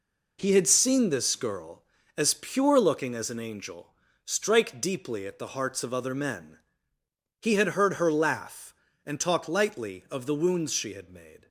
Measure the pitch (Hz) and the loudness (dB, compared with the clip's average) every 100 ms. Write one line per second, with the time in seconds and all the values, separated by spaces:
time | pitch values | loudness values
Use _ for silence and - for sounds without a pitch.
0 | _ _ _ _ 196 190 180 - 262 262 | _ _ _ _ 4 4 6 4 4 4
1 | 220 135 - - 117 95 80 87 _ _ | 2 2 -2 -2 -4 -6 -12 -18 _ _
2 | _ - 147 - - 254 277 277 180 131 | _ -2 0 0 -4 2 6 6 6 2
3 | 131 120 110 117 113 107 95 87 - _ | -4 -6 -6 -8 -8 -10 -12 -14 -18 _
4 | _ _ - - - 233 - 123 165 185 | _ _ -8 -6 2 2 2 -4 -4 -4
5 | - 107 98 - 117 135 131 127 123 127 | -6 -8 -8 -10 -10 -4 -4 -4 -6 -4
6 | 127 131 143 98 78 76 _ _ _ _ | -4 -4 -4 -6 -12 -20 _ _ _ _
7 | _ _ _ _ 220 202 190 175 196 190 | _ _ _ _ 0 2 2 2 0 2
8 | 170 151 156 117 104 - - _ _ _ | 2 4 2 0 -6 -16 -20 _ _ _
9 | - 147 170 165 156 180 208 170 107 92 | -10 -4 0 0 0 0 0 -2 -8 -10
10 | _ 139 123 147 180 180 151 - 110 98 | _ -8 -4 0 2 0 -2 -4 -6 -10
11 | 90 90 80 82 _ | -16 -20 -20 -20 _